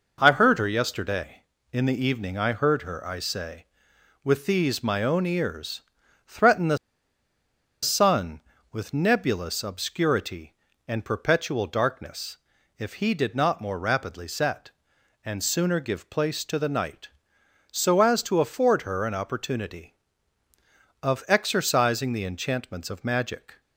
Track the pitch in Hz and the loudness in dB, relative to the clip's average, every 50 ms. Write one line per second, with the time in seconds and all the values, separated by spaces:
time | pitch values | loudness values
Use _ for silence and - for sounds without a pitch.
0 | _ _ _ - 135 143 143 - 214 254 233 - 107 101 104 113 123 - - - | _ _ _ 6 6 6 8 8 6 6 6 4 0 0 0 0 -2 -2 -4 -6
1 | 92 98 101 92 76 - - - _ _ _ _ _ _ - 120 127 135 131 113 | -4 -2 -2 -4 -4 -8 -16 -20 _ _ _ _ _ _ -2 0 0 0 0 0
2 | 131 131 131 113 101 92 92 101 104 117 117 - 143 147 151 139 - 90 87 - | 0 0 0 -2 -4 -6 -2 0 0 -2 0 2 2 2 2 0 -2 -8 -10 -8
3 | - 87 92 90 - - - 101 85 82 80 82 _ _ _ _ _ _ _ _ | -8 -8 -8 -6 -6 -6 -6 -6 -8 -8 -12 -16 _ _ _ _ _ _ _ _
4 | _ _ _ _ _ 135 139 143 - - 196 185 170 139 117 - - 110 101 101 | _ _ _ _ _ 0 0 2 2 0 0 2 2 0 0 0 -2 -2 0 0
5 | 107 127 160 180 180 175 175 180 156 95 80 78 76 - - - _ _ _ _ | 2 2 2 0 0 -2 -2 -2 -2 -4 -4 -8 -10 -12 -12 -12 _ _ _ _
6 | _ _ _ _ _ _ - - 214 240 240 202 175 160 151 139 _ _ _ _ | _ _ _ _ _ _ -2 6 6 6 6 6 2 2 0 0 _ _ _ _
7 | _ _ _ _ _ _ _ _ _ _ _ _ _ _ _ _ - - - - | _ _ _ _ _ _ _ _ _ _ _ _ _ _ _ _ -4 -2 2 4
8 | 208 196 175 113 90 82 78 76 _ _ _ _ _ _ - 110 104 - - 143 | 4 4 4 2 0 -4 -10 -14 _ _ _ _ _ _ -10 -10 -8 -4 -2 2
9 | 170 208 240 214 - 131 107 87 90 82 - - - 104 90 - - - _ - | 4 4 2 4 2 0 0 0 -2 -6 -6 -6 -6 -8 -8 -6 -8 -8 _ 0
10 | 165 156 135 101 - - 92 85 78 - _ _ _ _ _ _ _ - 117 113 | 2 2 2 2 0 -4 -12 -12 -14 -16 _ _ _ _ _ _ _ -6 -6 -6
11 | - - 113 - - - 160 165 - - 151 120 104 85 - 110 117 131 - - | -2 -4 -6 -2 2 2 2 2 2 -4 -2 -2 -4 -2 0 0 0 0 -2 -6
12 | 80 71 - - - - - _ _ _ _ _ _ _ _ _ 110 101 - - | -18 -16 -12 -12 -12 -12 -14 _ _ _ _ _ _ _ _ _ -10 -10 -4 -2
13 | 202 220 220 151 139 110 110 131 147 170 - - 107 101 98 87 87 107 127 135 | 0 0 0 0 -2 -2 0 0 0 0 0 -2 -6 -6 -6 -2 0 0 0 0
14 | - 92 - 90 87 85 - - 151 139 - - _ - _ _ _ _ _ _ | 0 -6 -12 -10 -12 -10 -4 -2 -2 -2 -2 -6 _ -20 _ _ _ _ _ _
15 | _ _ _ _ _ 110 104 101 - - - 170 175 180 175 165 139 120 101 87 | _ _ _ _ _ -8 -6 -4 -4 -2 0 0 0 0 0 -2 -2 -4 -6 -6
16 | - _ - 156 151 156 147 - - - - 151 151 147 143 123 90 76 67 _ | -6 _ -2 -2 -2 -2 -2 -6 -6 -6 -4 -2 -2 -2 0 -2 -2 -4 -8 _
17 | - - _ _ _ _ _ _ _ _ _ _ _ _ - - - - 180 185 | -20 -20 _ _ _ _ _ _ _ _ _ _ _ _ -6 -2 2 4 4 6
18 | 214 233 240 220 - - 196 170 151 - - - 254 247 226 - - 98 95 92 | 6 4 4 0 0 0 2 2 2 0 0 2 4 4 4 2 0 -4 -4 -2
19 | 107 113 104 95 98 - 131 117 - - 135 113 104 95 - 87 85 - _ _ | -2 -2 -2 -4 -4 -4 -6 -8 -4 -4 -4 -4 -4 -8 -10 -14 -16 -20 _ _
20 | _ _ _ _ _ _ _ _ _ _ _ _ _ _ _ _ _ _ _ _ | _ _ _ _ _ _ _ _ _ _ _ _ _ _ _ _ _ _ _ _
21 | - 135 135 127 - - 190 208 - - - 190 - - - 131 120 120 117 117 | -2 -2 -2 -2 2 2 2 2 2 0 -2 -2 0 2 4 4 4 4 2 0
22 | 135 127 120 107 98 92 90 85 - - 127 127 - _ 92 90 82 - 104 - | -2 -2 -2 -2 -4 -4 -6 -6 -4 -4 -4 -4 -6 _ -12 -10 -8 -10 -12 -6
23 | - 120 120 123 123 - - - _ - - _ _ _ _ | -4 -2 -2 -2 -2 -4 -8 -12 _ -20 -20 _ _ _ _